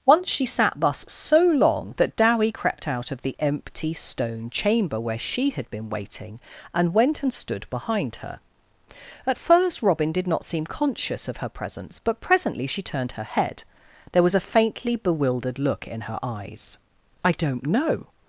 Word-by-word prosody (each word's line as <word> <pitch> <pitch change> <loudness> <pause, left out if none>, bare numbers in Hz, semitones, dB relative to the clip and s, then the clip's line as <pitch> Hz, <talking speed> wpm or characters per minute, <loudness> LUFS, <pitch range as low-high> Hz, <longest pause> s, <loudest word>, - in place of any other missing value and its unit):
Once 310 +7 +5
she 265 - +2
sat 255 - +5
thus - - +2
so 315 +3 +7
long 325 -5 +2
that - - 0
Dowie 225 -1 +3
crept 220 - -4
out 125 +1 -4
of 135 -2 -8
the 135 - -5
empty 150 +2 -3
stone 115 -7 +2
chamber 205 - 0
where 115 0 -5
she 265 - -1
had - - -9
been 110 -1 -10
waiting 105 +1 -4 0.3
and 175 0 0
went 260 +8 +2
and 270 -2 -1
stood 110 - +1
behind 205 - -4
her. - - -12 0.9
At 260 -2 0
first 345 +1 +3
Robin 160 -6 +1
did 185 +2 -3
not 165 -3 -1
seem 160 -2 +1
conscious 290 - -2
of - - -7
her - - -7
presence - - -3
but 230 - -3
presently 365 - +3
she 195 +9 -4
turned 130 -7 -3
her 110 - -9
head. 110 - -3 0.5
There 175 - +4
was 180 +2 +5
a 195 - +4
faintly 225 +4 0
bewildered 135 - -2
look 140 -1 -2
in 115 -1 -10
her 110 +1 -8
eyes. 105 -6 +1 0.4
"I 180 - +3
don't 140 -6 -3
know 240 - -1
170 Hz, 175 wpm, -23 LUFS, -, 0.9 s, so